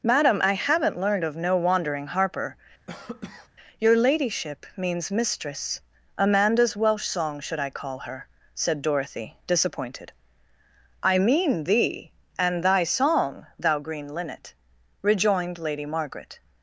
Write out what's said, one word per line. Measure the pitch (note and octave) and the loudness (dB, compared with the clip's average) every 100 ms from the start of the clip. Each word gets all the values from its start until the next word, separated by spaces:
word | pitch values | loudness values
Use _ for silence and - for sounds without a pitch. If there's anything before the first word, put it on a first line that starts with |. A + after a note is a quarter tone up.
'Madam, | A3 C4 D4 G3+ | 4 4 4 4
I | G3 | 0
haven't | G3 - E4 C4+ - | 0 0 2 2 0
learned | G3 G3+ D#3+ | 0 0 -2
of | D3+ | -2
no | F3 F#3 | 0 2
wandering | F3 F#3 D#3 C#3+ C#3+ | 2 2 0 -4 -4
harper: | E3+ F#3+ C3+ A#2+ - - - - - - A#3 - - - - - _ | 0 0 -2 -6 -8 -20 -20 -16 -16 -14 -12 -14 -16 -20 -20 -20 _
your | A3 | 4
ladyship | A#3 B3 D#4 B3+ - D#3 D3 - - | 6 4 2 0 -4 -8 -10 -14 -6
means | F3+ F3 E3 | -4 -2 -2
mistress | G3 A#3 - D3 C#3+ - - _ _ _ - | -2 -2 -4 -6 -8 -8 -8 _ _ _ 0
Amanda's | G3 G3 G#3 A3+ A#3 | 2 4 4 4 2
Welsh | G3+ A3 G#3+ - | 2 2 2 -4
song! | F#3 D#3 D3 | -4 -4 -4
should | - D3+ | -6 -4
I | C#3 | -4
call | - C#3 C3 | -6 -8 -8
her?' | - C3 - _ _ | -8 -12 -14 _ _
said | - - D#3 | -4 -2 0
Dorothy, | D3+ D3 C3+ - A2+ - - | 0 0 -2 -8 -10 -14 0
disappointed. | F3 F3+ - B2+ - - _ _ _ _ _ _ _ _ _ | 0 0 -4 -8 -10 -16 _ _ _ _ _ _ _ _ _
'I | F#3+ F#3 | 2 4
mean | G3 D4+ F#4 F3+ | 4 4 2 0
thee, | D3+ A3+ D#3+ - - _ _ - | 2 2 2 -4 -14 _ _ -2
and | F3+ F3 | 0 2
thy | F3+ F#3+ | 2 2
song, | E3+ - D4+ D#4+ C#3 A#2 - - | 0 0 2 2 0 -4 -18 -2
thou | E3 D3+ | 0 0
green | D3 D#3 C#3+ | -2 -8 -6
linnet!' | D3+ E3+ - - _ _ _ _ _ | -8 -8 -10 -16 _ _ _ _ _
rejoined | G3+ G#3 G#3+ F#3+ F3 F3 | 0 4 4 2 -2 -4
lady | D#3+ D3 | -4 -4
Margaret. | D3 D#3+ D3 G2+ - - _ _ | -2 -2 -4 -8 -14 -20 _ _